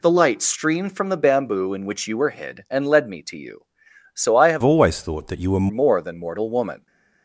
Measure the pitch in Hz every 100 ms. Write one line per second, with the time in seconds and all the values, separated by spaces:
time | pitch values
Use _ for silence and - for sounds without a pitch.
0 | 170 175 156 104 - - 156 165 196 196
1 | 196 185 147 135 127 98 92 98 98 104
2 | - 110 143 - 69 64 - 135 143 151
3 | 120 85 - 80 64 50 _ _ _ _
4 | _ - - 113 165 160 127 160 92 -
5 | - 78 - 87 90 95 98 110 139 95
6 | 80 85 85 85 113 120 101 67 _ _
7 | _ _